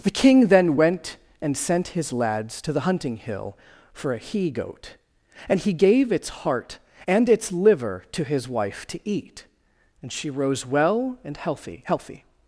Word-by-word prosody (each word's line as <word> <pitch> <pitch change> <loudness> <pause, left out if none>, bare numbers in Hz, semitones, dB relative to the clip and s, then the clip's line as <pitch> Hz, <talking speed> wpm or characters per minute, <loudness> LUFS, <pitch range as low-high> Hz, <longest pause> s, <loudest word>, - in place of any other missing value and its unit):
The 195 - 0
king 260 0 +7
then 180 -7 +6
went 160 +2 +2 0.2
and 145 -4 -2
sent 175 0 0
his 165 -7 -4
lads 110 -2 -3
to 155 - -4
the 150 +4 -2
hunting 170 -10 -2
hill 100 -2 -10 0.4
for - - -4
a 115 - -6
he 185 - -3
goat, 120 - -10 0.5
and 195 - +3
he 205 +3 -1
gave 205 - +5
its - - -2
heart - - -5 0.3
and 215 +7 +3
its 220 -1 +3
liver 175 - +3
to 165 - -3
his 135 -4 -3
wife 105 -5 -5
to - - -9
eat; - - -6 0.6
and - - -12
she 150 - -5
rose 135 -1 -2
well 215 - +1
and 145 0 -11
healthy 135 - -8
healthy. - - -5
160 Hz, 175 wpm, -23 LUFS, 130-195 Hz, 0.6 s, king